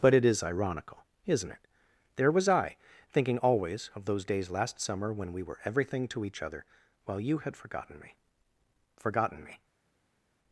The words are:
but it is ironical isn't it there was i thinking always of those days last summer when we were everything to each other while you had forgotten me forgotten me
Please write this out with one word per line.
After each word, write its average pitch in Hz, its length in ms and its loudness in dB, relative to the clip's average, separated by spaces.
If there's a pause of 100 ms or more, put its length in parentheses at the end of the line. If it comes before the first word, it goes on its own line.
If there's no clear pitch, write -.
but 135 140 8
it 123 100 6
is 113 180 4
ironical 87 640 -4 (220)
isn't 113 240 0
it - 80 -18 (560)
there 135 160 4
was 185 180 2
i 139 260 2 (340)
thinking 123 280 2
always 113 580 2
of 95 120 -12
those 101 180 0
days 98 260 -2
last 98 300 -2
summer 104 320 -4
when 95 220 -6
we 92 100 -6
were 78 220 -10
everything 127 420 -2
to 110 160 -6
each 98 180 -8
other 78 220 -8 (400)
while 98 160 -4
you 139 200 -2
had 135 180 -8
forgotten - 420 -12
me - 160 -20 (800)
forgotten 107 480 -2
me - 160 -20 (920)